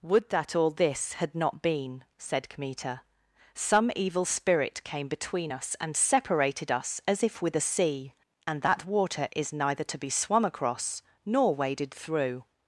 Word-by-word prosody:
"Would 210 +6 +3
that 160 +2 -1
all 160 -1 +4
this 155 -3 +1
had 170 -1 -4
not 165 -1 -1
been!" 135 -6 -2
said 135 - -3
Kmita. 130 -2 -7 0.5
"Some 215 +3 +4
evil 185 -1 0
spirit 180 0 +2
came 145 -2 -6
between 155 +1 -4
us 130 0 -4
and 155 -2 -4
separated 140 - +3
us 120 +1 -1
as 200 +2 +2
if 220 -5 0
with 165 -2 0
a - - +1
sea, 140 -7 +1 0.3
and 155 -3 -3
that - - +3
water 190 -7 0
is 150 -1 -2
neither 140 0 0
to - - -6
be 140 - -7
swum 210 - +3
across 145 - -2 0.2
nor 245 - +3
waded 140 0 -3
through. 130 -6 -3
155 Hz, 165 wpm, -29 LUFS, 140-180 Hz, 0.5 s, all